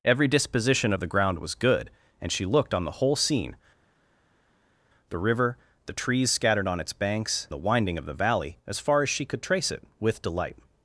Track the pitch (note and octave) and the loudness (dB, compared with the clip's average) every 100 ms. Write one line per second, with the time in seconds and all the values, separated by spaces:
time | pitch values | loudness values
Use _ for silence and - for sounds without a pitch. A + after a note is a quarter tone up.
0 | A#2+ B2+ C#3+ C#3+ - B2 A#2 C3 A2+ F#2+ | 2 4 4 2 2 0 2 2 2 0
1 | F2 G2 G2 F2 - - B2 A2+ - _ | 0 2 2 0 -6 0 2 2 0 _
2 | _ _ F2 - F#2+ C#3+ - F#2+ D#2+ - | _ _ -6 -4 0 0 2 -2 -4 -2
3 | C3 C#3+ - C#3 C2 - _ _ _ _ | 0 0 0 0 -2 -10 _ _ _ _
4 | _ _ _ _ _ _ _ _ _ _ | _ _ _ _ _ _ _ _ _ _
5 | _ F2 G#2 A#2 B2 A#2+ _ _ - - | _ -2 0 2 0 -2 _ _ -10 -6
6 | - B2+ B2+ - A2+ G#2+ F#2+ F2 - - | -2 0 2 2 4 4 2 -2 -6 -2
7 | G2+ G#2+ A2 - - C#2+ F2+ A#2+ G2 E2+ | -2 -2 -2 -6 -6 -6 0 2 2 -2
8 | C#2+ D2 G#2 A2 D2 - - G2 - D3 | -6 -2 0 0 -2 -10 -10 -6 2 2
9 | C#3 - C#3+ B2+ - F#3+ - - - _ | 2 -2 -4 -6 -2 -2 -2 -8 -12 _
10 | A2 - F#2+ E2+ D#2+ - _ _ | -2 0 -4 -4 -4 -8 _ _